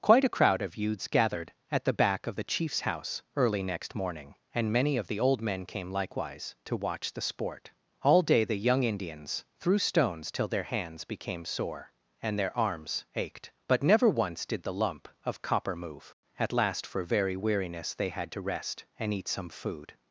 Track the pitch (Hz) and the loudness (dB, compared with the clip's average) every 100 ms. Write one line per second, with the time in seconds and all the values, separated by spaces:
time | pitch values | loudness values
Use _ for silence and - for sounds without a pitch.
0 | - 247 262 - 123 95 98 107 104 107 | 8 8 8 4 4 4 -2 -2 -2 -2
1 | - 131 110 87 82 _ _ 143 - 117 | 2 4 4 0 -4 _ _ 0 0 2
2 | 110 95 - 104 - - 165 - - 80 | 2 2 -4 -6 -4 -2 -2 -2 -4 -4
3 | - - _ - 120 104 95 87 - 104 | -8 -12 _ 2 2 2 -2 -4 -6 -4
4 | 95 80 71 - _ 120 110 117 147 131 | -4 -4 -12 -20 _ -2 2 2 2 0
5 | 98 104 131 123 110 95 92 104 92 98 | -2 0 2 2 0 -4 -4 -6 -4 -4
6 | 95 - 76 71 - - - 113 95 85 | -4 -4 -6 -8 -12 -14 -6 -4 -2 -4
7 | - - - - 101 76 - _ _ _ | -8 -6 -8 -4 -6 -6 -16 _ _ _
8 | 135 175 165 127 110 101 110 131 120 101 | 4 6 6 4 4 2 4 4 2 0
9 | 87 78 76 - - _ 170 202 - 175 | -4 -8 -8 -10 -10 _ 0 2 2 4
10 | 117 82 - - 107 104 92 113 85 80 | 2 0 -6 -4 0 -2 -2 -4 -4 -10
11 | - 110 - 87 82 - 92 76 - _ | -8 -8 -6 -6 -6 -4 -4 -6 -12 _
12 | _ _ 113 104 95 123 110 82 78 - | _ _ -2 0 0 0 0 -2 -6 -10
13 | - 120 87 - - _ - 127 143 208 | -6 -6 -6 -8 -20 _ 0 2 4 6
14 | 240 127 92 82 - 104 98 95 104 76 | 4 4 0 -2 -4 -4 -4 0 0 -2
15 | - _ - - - 110 - 87 87 78 | -14 _ -6 -6 -2 0 0 -6 -6 -10
16 | - _ _ - 117 123 104 92 - 98 | -16 _ _ -4 -2 2 0 0 -6 -6
17 | 87 110 98 92 107 104 90 85 - - | 0 2 2 0 0 0 0 -6 -8 -4
18 | 95 92 85 104 92 85 - - - _ | -4 -2 -6 -4 -4 -4 -6 -10 -14 _
19 | 110 101 - - 90 - 110 80 76 - | -2 -2 -2 -6 -6 -6 -6 -6 -10 -20
20 | _ | _